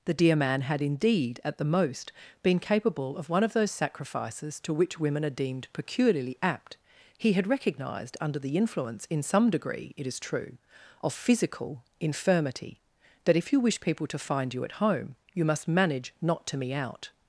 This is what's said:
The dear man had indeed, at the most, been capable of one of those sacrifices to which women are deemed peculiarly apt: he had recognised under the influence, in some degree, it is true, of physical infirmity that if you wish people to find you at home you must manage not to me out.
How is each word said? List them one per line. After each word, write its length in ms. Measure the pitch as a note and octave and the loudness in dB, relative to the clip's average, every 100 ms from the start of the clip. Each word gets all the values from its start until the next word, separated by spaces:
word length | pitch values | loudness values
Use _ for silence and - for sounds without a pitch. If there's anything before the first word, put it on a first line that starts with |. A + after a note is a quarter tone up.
The 80 | - | -2
dear 200 | E3 E3 | 4 6
man 260 | D#3 C3+ C3+ | 6 4 0
had 200 | C3 D3 | 0 0
indeed, 580 | C#3+ C#3+ A3 G#3+ A#2+ B2 | 0 2 4 4 0 -2
at 160 | D3 - | -8 -2
the 60 | |
most, 460 | D3 F3 D#3+ D3 - - - _ | 0 2 2 -2 -14 -18 -20 _
been 180 | F3+ F3+ | 2 2
capable 580 | - G#3+ A3 D3+ C3+ D3 | 2 2 2 -2 -6 -6
of 120 | D#3+ | -2
one 140 | F3 | 0
of 100 | A3 | 2
those 180 | A3+ G#3 | 2 0
sacrifices 880 | - D3+ - C#3 B2+ A2+ - D3+ - | 0 -4 -4 -8 -6 -6 -8 -10 -10
to 120 | - | -4
which 260 | D3+ F3+ - | 0 0 0
women 240 | D3+ D3 | -2 0
are 120 | D3+ | -2
deemed 320 | C3 C3+ C3 - | -2 -4 -6 -8
peculiarly 640 | - - - B3 D#3+ B2 B2+ | -10 -6 2 2 2 -2 -2
apt: 360 | F#3 B2+ - - _ - - _ | -2 -2 -10 -20 _ -20 -20 _
he 140 | A3+ | 2
had 120 | F#3+ | 2
recognised 720 | F#3+ C4+ - C#3+ C3 - B2+ - | 2 0 -2 -4 -8 -8 -10 -6
under 200 | D3+ C#3+ | -4 -4
the 180 | C3+ D#3 | -2 0
influence, 480 | A3+ - B2 A2+ - | 0 -2 -6 -8 -4
in 100 | D#3 | -4
some 300 | C#3 G3 A#3 | 2 4 4
degree, 420 | E3 - - - - | 2 -2 -8 -10 -8
it 100 | C3 | -8
is 120 | - | -8
true, 380 | - C#3 - B2 _ - - _ | -4 -4 -6 -14 _ -20 -20 _
of 100 | - | -6
physical 720 | - - A#3+ - - B2 C3+ _ _ | -2 2 4 2 -2 -8 -10 _ _
infirmity 800 | D#3 C#3+ - F3 C#3+ - - - _ _ _ _ - | -4 0 2 4 2 -4 -12 -16 _ _ _ _ 4
that 100 | E3 | 4
if 160 | - | 4
you 80 | C#4 | 4
wish 220 | A#3+ - | 4 2
people 260 | - D#3 D#3 | -2 -2 -4
to 100 | D3 | -6
find 360 | - C#3 C3 | -2 -2 0
you 100 | B2+ | -4
at 160 | B2 - | -6 0
home 380 | G#3+ D3 A2+ - _ | 2 2 -4 -14 _
you 100 | F3+ | 0
must 240 | D#3 D#3 - | 0 0 2
manage 460 | E3+ F#3 C3 B2+ _ | 2 2 0 -6 _
not 240 | E3 E3 - | 0 0 -2
to 100 | C#3 | -4
me 160 | B2+ | -4
out. 380 | C#3 B2+ - - _ | -4 -6 -8 -16 _